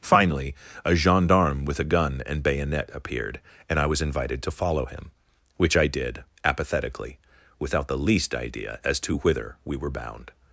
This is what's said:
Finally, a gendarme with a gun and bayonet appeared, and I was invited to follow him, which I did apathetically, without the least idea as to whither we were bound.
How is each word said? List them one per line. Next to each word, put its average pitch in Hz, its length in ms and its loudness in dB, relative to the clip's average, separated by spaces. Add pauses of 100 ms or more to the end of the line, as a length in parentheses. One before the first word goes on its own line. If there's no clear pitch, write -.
Finally, 76 540 4 (280)
a 87 120 4
gendarme 87 680 4
with 71 160 -2
a 71 60 0
gun 76 400 0
and 76 180 -4
bayonet 71 500 -2
appeared, - 460 -8 (300)
and 78 100 2
I 73 60 2
was 76 160 0
invited 67 420 -2
to - 80 -4
follow 80 360 -2
him, - 240 -14 (460)
which 85 200 4
I 76 100 6
did 64 360 -6 (200)
apathetically, 67 760 -4 (400)
without 71 280 -2
the 67 100 -2
least 78 360 2
idea 57 500 -8
as 73 180 0
to - 180 -2
whither 69 480 0
we 73 120 -4
were 69 140 -4
bound. 58 400 -10 (220)